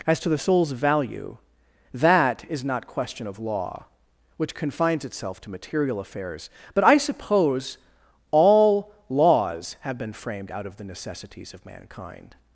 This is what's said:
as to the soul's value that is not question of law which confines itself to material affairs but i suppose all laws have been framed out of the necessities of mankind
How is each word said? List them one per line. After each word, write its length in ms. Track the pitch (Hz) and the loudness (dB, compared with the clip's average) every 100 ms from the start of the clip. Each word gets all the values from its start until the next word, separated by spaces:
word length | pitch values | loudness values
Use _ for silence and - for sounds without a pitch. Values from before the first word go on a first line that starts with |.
| - | 0
as 120 | 160 | -2
to 80 | 170 | 0
the 80 | 151 | 0
soul's 340 | - 180 160 | 2 2 2
value 680 | 123 143 151 123 104 98 - _ _ _ _ _ | 0 2 2 -2 -8 -12 -14 _ _ _ _ _
that 500 | 123 156 180 131 113 - | 2 4 6 4 -2 -8
is 140 | 147 | -6
not 240 | 135 123 - | -4 -6 -6
question 400 | - 120 - 110 | -6 -6 -8 -10
of 120 | 98 | -8
law 460 | 110 104 90 - - _ _ _ _ - | -6 -4 -6 -10 -16 _ _ _ _ -8
which 180 | 156 | -8
confines 500 | - 147 - 165 160 | -4 -6 0 0 0
itself 360 | 127 - 98 92 | -6 -8 -8 -10
to 80 | 104 | -12
material 500 | 92 - 156 143 104 | -14 -6 -4 -2 -4
affairs 500 | 95 104 92 78 - - - | -8 -10 -8 -10 -14 -20 -4
but 100 | - | 4
i 140 | 196 285 | 6 6
suppose 800 | 285 - - 202 156 131 139 - _ _ _ _ _ | 2 -8 0 2 2 0 -6 -16 _ _ _ _ _
all 600 | 151 185 214 214 202 196 _ _ | 6 8 8 6 4 -2 _ _
laws 680 | 135 170 135 95 85 90 - | 4 6 6 2 -4 -10 -12
have 160 | 135 123 | -10 -8
been 160 | 110 | -10
framed 380 | 104 120 101 98 | -8 -10 -8 -8
out 140 | 92 | -8
of 120 | 98 95 | -10 -12
the 60 | |
necessities 680 | 101 92 - 92 98 - 98 | -14 -12 -12 -12 -14 -16 -18
of 120 | 92 | -18
mankind 680 | - 95 95 - 90 50 - - _ | -20 -20 -18 -14 -14 -14 -20 -20 _